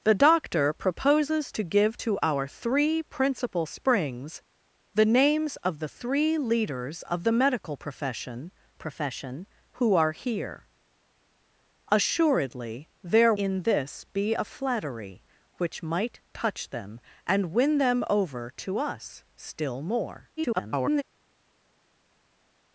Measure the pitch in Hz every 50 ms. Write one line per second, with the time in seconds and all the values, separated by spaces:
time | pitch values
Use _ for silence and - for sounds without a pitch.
0 | _ 214 214 190 269 302 330 330 - - - 165 143 147 156 _ - 190 175 -
1 | - 269 294 302 302 285 311 311 285 - - - 202 160 196 202 208 220 226 -
2 | - 233 202 - - 160 147 139 135 143 - - - 233 254 285 294 311 320 320
3 | 311 _ - - 262 277 262 - - 233 - 180 160 - - - _ 269 240 208
4 | 160 139 123 120 135 156 - - _ _ _ _ _ _ _ _ _ _ _ 208
5 | 214 214 226 254 277 294 302 311 311 294 - - - 185 160 147 208 196 - -
6 | - 240 269 285 302 311 320 320 277 226 226 233 220 156 135 127 123 135 170 -
7 | - - 175 175 170 226 233 233 262 277 262 220 - - 147 - - 147 - -
8 | 143 131 120 - - 131 117 120 147 180 _ _ _ _ _ _ - 156 - -
9 | 151 135 - - - 127 123 151 196 _ _ _ _ _ _ - 247 226 196 170
10 | 156 156 156 - - 254 226 196 135 92 - - _ _ _ _ _ _ _ _
11 | _ _ _ _ _ _ _ _ _ _ _ _ _ _ _ _ _ - 226 208
12 | - - - - 330 311 269 180 139 127 - 123 120 117 110 127 156 _ _ _
13 | - 170 185 226 233 233 214 196 202 196 190 185 165 226 214 151 131 - - -
14 | - _ _ 202 202 214 220 - 214 - - - 269 269 247 220 175 143 123 113
15 | 107 98 95 - _ _ _ _ _ _ _ _ 175 160 - - - 156 160 175
16 | 214 240 - - _ _ _ - - 214 - - - - - 120 101 101 107 120
17 | _ - - - _ - 190 202 190 165 165 226 262 294 302 285 277 247 247 247
18 | - - 208 208 196 151 135 123 117 120 _ - - 190 185 226 294 269 143 113
19 | - - - - _ _ _ - - - - - 156 135 120 131 147 175 226 240
20 | 165 107 - - - _ _ 320 320 247 - - - - - 139 127 285 302 294
21 | 269 _ _ _ _ _ _ _ _ _ _ _ _ _ _ _ _ _ _ _
22 | _ _ _ _ _ _ _ _ _ _ _ _ _ _